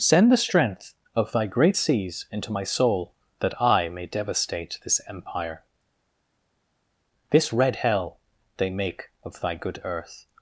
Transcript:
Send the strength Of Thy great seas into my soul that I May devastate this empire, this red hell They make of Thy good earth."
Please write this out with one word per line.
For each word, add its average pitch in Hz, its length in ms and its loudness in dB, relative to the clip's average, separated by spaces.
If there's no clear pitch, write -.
Send 202 280 6
the 262 40 8
strength 127 600 0
Of 107 160 0
Thy 110 140 0
great 143 320 4
seas 95 560 -2
into 107 220 -6
my 98 120 -4
soul 98 500 0
that - 200 -2
I 104 300 4
May 90 160 -10
devastate 95 800 -6
this - 260 -2
empire, 87 540 -8
this 160 240 2
red 123 220 2
hell 98 480 -2
They 95 120 -2
make 95 400 -6
of - 160 -14
Thy 85 160 -4
good 87 260 -8
earth." - 460 -10